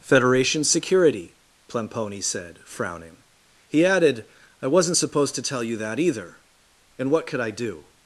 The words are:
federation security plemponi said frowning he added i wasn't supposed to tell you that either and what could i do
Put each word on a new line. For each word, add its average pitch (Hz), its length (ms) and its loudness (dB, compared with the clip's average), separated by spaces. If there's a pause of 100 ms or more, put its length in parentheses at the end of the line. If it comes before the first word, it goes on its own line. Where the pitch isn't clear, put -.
federation 131 600 4
security 151 720 2 (320)
plemponi 107 520 -6
said 87 440 -8
frowning 85 520 -10 (500)
he 156 180 4
added 165 400 2 (360)
i 135 60 -6
wasn't 175 300 2
supposed 143 400 0
to 135 60 -6
tell 123 220 -6
you 117 140 -4
that 110 220 -6
either 113 380 -2 (600)
and 135 140 -2
what 160 160 0
could 131 140 -4
i 113 100 -4
do 98 360 -8 (180)